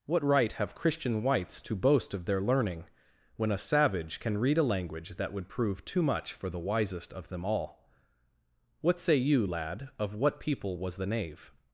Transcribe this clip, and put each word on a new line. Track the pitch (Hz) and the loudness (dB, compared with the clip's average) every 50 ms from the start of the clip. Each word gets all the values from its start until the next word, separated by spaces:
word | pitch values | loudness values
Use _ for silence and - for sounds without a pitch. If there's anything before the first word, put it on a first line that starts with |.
| _ | _
What | - - - 147 | 0 0 2 4
right | 143 143 139 123 107 - | 4 4 4 4 2 2
have | - 107 101 - | -2 -2 -2 -4
Christian | - - 170 151 - - 123 113 110 110 | 0 2 2 2 2 -2 0 0 2 2
whites | 131 135 104 90 - - - | 2 2 2 0 -4 -8 -10
to | - - 113 | -4 -4 -4
boast | 95 95 135 151 123 - - - | 2 4 4 4 4 2 -2 -8
of | 92 85 | -6 -2
their | 101 98 95 | -2 0 0
learning, | 98 110 131 139 117 95 87 80 82 - _ _ _ _ _ _ _ _ _ | 2 2 2 2 2 0 -2 -6 -10 -16 _ _ _ _ _ _ _ _ _
when | - 110 107 | -2 0 0
a | 104 | 0
savage | 95 - - 151 147 151 127 95 87 80 80 - - | 0 0 2 2 4 4 4 2 -2 -4 -4 -10 -6
can | - 117 107 | -4 -2 0
read | 104 117 135 147 | 2 2 2 2
a | 165 151 | 2 2
language | 123 101 92 90 80 78 82 82 - | 2 0 0 -2 -4 -8 -8 -10 -10
that | 92 - 98 - | -6 -6 -6 -4
would | 95 101 90 | -4 -6 -8
prove | - - - 117 104 95 - - | -6 -2 0 0 0 0 -4 -6
too | - - 185 | -4 -2 0
much | 165 143 110 82 - - - | 0 2 0 -2 -4 -8 -12
for | - - 92 | -6 -6 -6
the | 78 87 | -4 -4
wisest | 82 92 107 113 110 92 92 85 - - - | -2 0 0 0 0 0 -2 -8 -8 -8 -10
of | 90 87 - | -12 -10 -8
them | 92 87 82 | -8 -6 -2
all! | 101 110 95 78 - - _ _ _ _ _ _ _ _ _ _ _ _ _ _ _ _ _ _ _ _ _ | -2 -2 -2 -2 -6 -10 _ _ _ _ _ _ _ _ _ _ _ _ _ _ _ _ _ _ _ _ _
What | - 165 180 - | 0 0 0 2
say | - - 156 | 2 2 4
you, | 135 123 143 147 127 107 | 4 4 4 4 4 4
lad, | 92 85 82 80 80 90 110 135 131 _ - | 2 -2 -4 -4 -6 -6 -8 -10 -14 _ -4
of | 107 98 104 | -4 -4 -2
what | 107 127 147 - - | 0 0 0 0 0
people | - 160 139 - - 98 92 | -4 -4 -4 -2 -2 -6 -4
was | 82 92 92 90 | -2 -4 -4 -4
the | 95 95 | -4 -4
knave?" | 98 110 117 90 80 76 - - - - _ _ _ | -2 -2 -4 -4 -6 -8 -14 -18 -20 -20 _ _ _